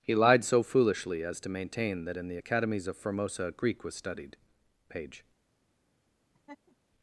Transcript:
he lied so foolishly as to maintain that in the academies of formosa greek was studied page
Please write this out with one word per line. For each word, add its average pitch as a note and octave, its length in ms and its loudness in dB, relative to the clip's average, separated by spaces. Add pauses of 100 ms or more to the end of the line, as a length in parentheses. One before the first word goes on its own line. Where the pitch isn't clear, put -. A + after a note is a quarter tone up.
he A#2 140 0
lied A#2 280 8
so A#2+ 200 4
foolishly F#2 600 2
as F2 180 -6
to G2+ 80 -8
maintain F#2+ 560 -4
that F2 120 -6
in F2+ 100 -8
the F2 100 -8
academies G#2+ 520 -2
of F2+ 80 -6
formosa G2 600 -4
greek - 280 -2
was E2 120 -10
studied D#2 420 -10 (500)
page D2+ 380 -12 (1800)